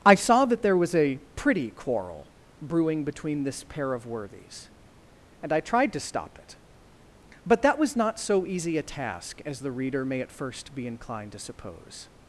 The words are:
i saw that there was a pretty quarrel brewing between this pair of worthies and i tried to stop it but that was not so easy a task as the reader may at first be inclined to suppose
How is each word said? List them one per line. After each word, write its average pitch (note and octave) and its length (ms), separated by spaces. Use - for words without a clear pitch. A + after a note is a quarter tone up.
i G3+ 100
saw B3 300
that A#3 160
there G3 160
was F3 180
a C#3+ 220
pretty F3+ 360
quarrel F2+ 600
brewing D#3 440
between D3 400
this C3+ 200
pair C#3 300
of A#2+ 120
worthies G#2 640
and D3+ 100
i D#3 80
tried A#3+ 340
to D3 60
stop - 380
it - 200
but A3+ 160
that C#4+ 160
was D4+ 180
not A3 240
so F#3+ 260
easy E3+ 300
a D3 60
task A2 640
as C3+ 140
the C3+ 120
reader C3 320
may C3 160
at - 120
first - 420
be B2+ 120
inclined A2+ 460
to G#2 60
suppose - 720